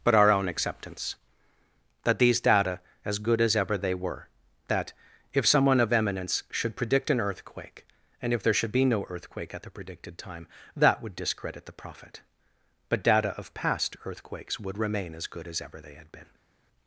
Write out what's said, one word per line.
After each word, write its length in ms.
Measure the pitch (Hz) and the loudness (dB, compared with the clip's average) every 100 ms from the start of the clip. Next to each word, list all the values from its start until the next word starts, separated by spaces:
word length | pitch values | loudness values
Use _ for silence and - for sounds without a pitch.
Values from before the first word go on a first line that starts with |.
But 120 | - | 6
our 160 | 110 104 | 6 8
own 160 | 101 95 | 6 2
acceptance: 680 | - - - 87 85 - - _ _ _ _ _ _ _ _ | -2 -4 -6 -12 -10 -10 -12 _ _ _ _ _ _ _ _
That 140 | - 104 | 0 4
these 240 | 120 117 | 4 4
data 400 | 123 104 95 90 _ _ | 4 4 4 -4 _ _
as 140 | 104 104 | -6 -2
good 200 | 110 113 | 0 2
as 160 | 113 | 4
ever 220 | 104 95 101 | 2 0 0
they 160 | 98 | 0
were; 360 | 92 90 73 - _ _ _ - | -2 -4 -6 -12 _ _ _ -2
That, 260 | 101 90 - - _ _ | -2 -2 -12 -20 _ _
if 140 | 139 | 0
someone 340 | - 143 139 131 | 2 4 6 4
of 140 | 113 | 4
eminence 480 | 113 107 95 92 - - | 4 2 -2 -4 -6 -4
should 260 | - 117 | -4 -4
predict 360 | - 117 135 - | -4 0 0 2
an 100 | 127 | 0
earthquake, 640 | 101 95 - - 82 - _ _ _ _ | 0 -4 -12 -14 -14 -18 _ _ _ _
and 140 | 120 | -2
if 80 | 120 | 2
there 120 | 113 | 2
should 180 | 104 110 | 2 2
be 120 | 123 | 2
no 220 | 131 110 95 | 4 2 -2
earthquake 420 | 87 - - 85 | -8 -8 -10 -8
at 80 | - | -10
the 80 | 104 | -10
predicted 480 | - 90 87 - 87 | -12 -12 -12 -14 -12
time, 300 | 98 85 82 - - | -12 -12 -12 -18 -16
that 280 | - 143 104 | 2 2 2
would 120 | 113 | -6
discredit 520 | 92 90 - 85 - - | -6 -6 -4 -8 -8 -14
the 120 | - | -14
prophet, 420 | 87 78 - - _ _ _ _ _ _ _ | -14 -14 -18 -20 _ _ _ _ _ _ _
but 140 | 110 | 0
data 320 | 104 110 107 - | 4 4 2 -6
of 160 | 101 | -10
past 420 | - 165 117 - - | -4 -2 -2 -4 -8
earthquakes 560 | 95 92 - 87 - - | -10 -10 -10 -10 -8 -6
would 200 | 98 95 | -6 -2
remain 340 | 107 107 90 | -2 -2 -4
as 140 | 80 - | -8 -10
good 200 | 85 82 | -10 -8
as 140 | 82 | -8
ever 180 | 71 80 | -8 -14
they 140 | 76 | -16
had 180 | 73 78 | -18 -18
been. 180 | - - _ _ _ _ _ | -18 -20 _ _ _ _ _